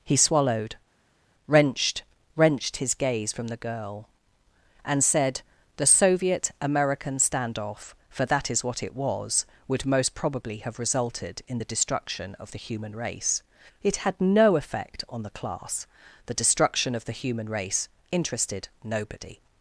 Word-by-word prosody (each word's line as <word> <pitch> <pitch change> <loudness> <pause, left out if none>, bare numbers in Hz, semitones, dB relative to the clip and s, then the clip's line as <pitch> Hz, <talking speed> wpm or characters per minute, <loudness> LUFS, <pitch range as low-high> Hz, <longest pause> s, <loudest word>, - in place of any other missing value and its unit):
He 140 - +1
swallowed, 125 -7 +4 0.7
wrenched 145 -3 +4 0.3
wrenched 155 -7 +3
his 130 -3 0
gaze 115 -6 -2
from 120 -1 -8
the 115 0 -9
girl, 110 -2 -9 0.7
and 145 -1 +1
said: 135 -2 +3 0.3
"The 145 - -1
Soviet 185 +3 +6
American 145 0 -1
standoff 110 -5 0 0.2
for 130 - -2
that 140 0 0
is 120 -1 +1
what 125 0 -5
it - - -8
was 110 -5 0 0.2
would 130 0 -3
most 135 -1 +2
probably 125 -8 -5
have 115 +1 -9
resulted 120 0 -2
in 125 -2 -6
the 110 - -6
destruction 110 0 -2
of - - -16
the - - -11
human 110 -2 -9
race." 115 -2 -2 0.4
It 200 -1 +1
had 195 -1 -3
no 200 +1 +6
effect 145 - -5
on 120 -4 -9
the 105 - -13
class. - - -6 0.4
The - - -4
destruction 130 -2 +4
of 115 - -7
the 115 - -6
human 115 -2 -6
race 100 -3 -2 0.2
interested 125 - -2 0.2
nobody. 110 -1 -8
125 Hz, 145 wpm, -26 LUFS, 110-145 Hz, 0.7 s, Soviet